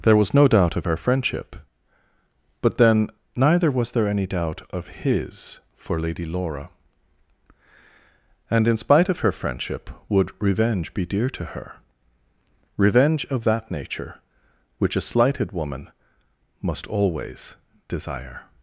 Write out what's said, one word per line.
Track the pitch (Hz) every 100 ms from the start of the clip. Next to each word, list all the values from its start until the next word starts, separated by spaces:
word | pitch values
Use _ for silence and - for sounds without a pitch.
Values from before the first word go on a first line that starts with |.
There | 113
was | 107 104
no | 143 143
doubt | 107 87
of | 95
her | 85
friendship; | 80 - 135 - - - - - _ _ _ _ _ _ _ _ _
but | 117 -
then | 117 110 107 _ _
neither | 120 135 175 170
was | 127 117
there | 120 104
any | 104 95
doubt | 92 82 78 -
of | 90 -
his | - 139 101 67 - - - _
for | _ - 82
Lady | 82 82
Laura. | 80 90 87 71 71 _ _ _ _ _ _ _ _ _ _ _ _ _ _ _ _ _ _
And | 113 113
in | 113
spite | - 147 180
of | 180
her | 104
friendship, | - 73 60 - 67 - - _
would | 98 87 -
revenge | 101 95 113 104 82
be | -
dear | 87 98 127
to | -
her, | 78 - - - _ _ _ _ _ _ _ _ _ -
revenge | 101 117 147 160
of | - 131
that | 113 113 -
nature | 78 65 - 69 - _ _ _ _ _ _
which | 98
a | 101
slighted | - 117 123 - 95
woman | 92 73 67 76 _ _ _ _ _ _ _
must | 90 80 -
always | 101 101 80 55 64 - - _ _ _
desire? | 82 82 65 64 62 - _